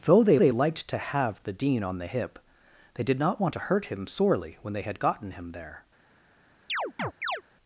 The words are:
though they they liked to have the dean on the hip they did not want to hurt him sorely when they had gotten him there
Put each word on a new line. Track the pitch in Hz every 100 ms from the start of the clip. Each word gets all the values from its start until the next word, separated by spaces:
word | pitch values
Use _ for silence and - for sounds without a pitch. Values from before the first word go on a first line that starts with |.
though | - 196
they | 214 139
they | 156
liked | 117 151 156 -
to | 113
have | - 143 123 95
the | -
dean | 95 139 123
on | 95 92
the |
hip | 87 127 92 - _ _ _ - -
they | -
did | 117 131
not | 156 -
want | 175
to | 117 -
hurt | 196
him | - 98 95
sorely | - 196 123 80 -
when | 107
they | 104
had | 104 101
gotten | 110 - 98
him | 92 87
there | 85 78 - _ _ _ _ _ _ _ _ - - 740 - - - - 571 _ _